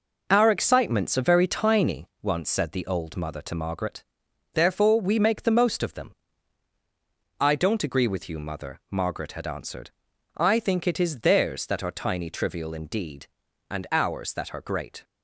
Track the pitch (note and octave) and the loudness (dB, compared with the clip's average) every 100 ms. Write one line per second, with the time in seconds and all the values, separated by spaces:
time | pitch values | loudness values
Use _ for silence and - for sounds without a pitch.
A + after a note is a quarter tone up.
0 | _ _ _ G3+ A3 G3 - B3+ A#3 A2+ | _ _ _ 6 6 4 4 4 4 0
1 | - - B2+ F3 F3+ - G#3+ A3 C3+ C#2 | 0 0 4 4 4 2 2 4 2 -2
2 | D#2+ _ G#2 E2+ D#2 - E2+ F#2 - F2+ | -10 _ -2 -2 -2 -2 -2 -2 -2 -2
3 | E2 - D#2+ D2+ - E2+ D#2+ E2 G#2+ - | -2 -4 -4 -6 -6 -4 -4 -4 -6 -8
4 | _ _ _ _ _ - E3+ F3 G#3+ A3 | _ _ _ _ _ 0 0 4 4 4
5 | F#3 A3 G#3+ G#3+ - A3 B3 - G2 - | 2 2 2 2 2 4 2 0 -6 -6
6 | G#2 - _ _ _ _ _ _ _ _ | -14 -16 _ _ _ _ _ _ _ _
7 | _ _ _ _ C#3+ D3+ F#3+ A3 C3+ C3 | _ _ _ _ 0 4 2 2 0 2
8 | A#2+ F#2+ - D#2 D2+ D2+ C#2 C2+ _ F#2+ | 2 0 -4 -8 -6 -8 -10 -12 _ 0
9 | F2+ E2 D2+ E2 D2+ D2 - B1+ A#1+ _ | 0 -2 -8 -6 -8 -8 -10 -12 -14 _
10 | _ _ _ - F3+ A3+ G#3+ F#3 F3+ - | _ _ _ -2 0 2 0 0 -2 0
11 | F3 C3+ - F#3+ F2+ C#2 - G2 F#2 - | -2 2 2 4 2 -4 -4 -4 -4 -4
12 | A#2 F#2 E2+ - G2 F2 D#2+ D#2+ D#2 A2 | -4 -2 -4 -2 -2 -2 -6 -6 -4 -4
13 | E2 C#2+ - _ _ _ _ G2 F#2 D#3+ | -4 -10 -18 _ _ _ _ -8 -2 -2
14 | G2+ D2 A1 - D2+ D2 - F#2 C2 - | 0 -2 -6 -6 -8 -10 -4 -4 -4 -14
15 | _ _ | _ _